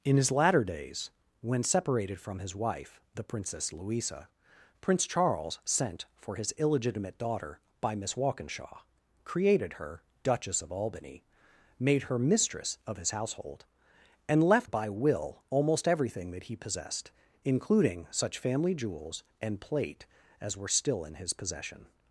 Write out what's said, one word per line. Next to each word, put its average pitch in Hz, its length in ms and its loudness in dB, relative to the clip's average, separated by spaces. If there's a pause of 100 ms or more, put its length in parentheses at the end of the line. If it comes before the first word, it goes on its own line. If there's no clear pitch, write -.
In 139 140 6
his 135 140 4
latter 151 320 6
days, 73 480 -6 (300)
when 120 200 0
separated 117 580 2
from 98 200 -8
his 95 160 -8
wife, 101 440 -4 (140)
the 117 100 -8
Princess 95 480 -6
Louisa, 92 580 -6 (500)
Prince 185 260 2
Charles 101 580 0
sent 92 520 -2
for - 220 -8
his 107 200 -4
illegitimate 120 640 0
daughter 110 400 -4 (220)
by 110 120 0
Miss 101 240 -4
Walkinshaw; - 640 -4 (440)
created 180 480 4
her 76 280 -10 (220)
Duchess 117 400 0
of 80 80 -10
Albany, 92 520 -6 (540)
made 139 260 4
her 127 140 -2
mistress - 680 2
of 107 100 -6
his 87 140 -2
household, 104 540 -8 (600)
and 151 160 6
left 208 280 4
by 107 240 -2
will 101 600 0
almost 147 360 2
everything 117 440 0
that 90 140 -10
he 110 120 -8
possessed, - 540 -8 (340)
including 131 680 4
such - 280 -2
family 147 340 0
jewels 85 500 -6 (200)
and 107 180 -4
plate 101 460 -4 (340)
as 104 160 -6
were 98 120 -8
still 104 360 0
in 78 100 -12
his 87 200 -8
possession. 76 520 -10 (240)